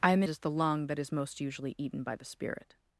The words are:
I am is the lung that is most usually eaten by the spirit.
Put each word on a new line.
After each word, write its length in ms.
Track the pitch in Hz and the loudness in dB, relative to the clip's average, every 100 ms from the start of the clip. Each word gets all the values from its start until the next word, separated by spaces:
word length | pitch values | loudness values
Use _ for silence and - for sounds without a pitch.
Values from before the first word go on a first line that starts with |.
I 80 | 180 | 6
am 100 | 185 190 | 6 4
is 100 | 151 | 0
the 120 | 156 | -2
lung 360 | 151 160 151 147 | 2 2 2 0
that 120 | 147 | -2
is 140 | 143 | -2
most 280 | 151 139 - | -2 -4 -4
usually 340 | 139 135 135 - | -6 -4 -6 -4
eaten 260 | 139 139 | -6 -4
by 120 | 127 117 | -6 -6
the 80 | |
spirit. 500 | 131 - - - - _ _ | -10 -8 -6 -6 -10 _ _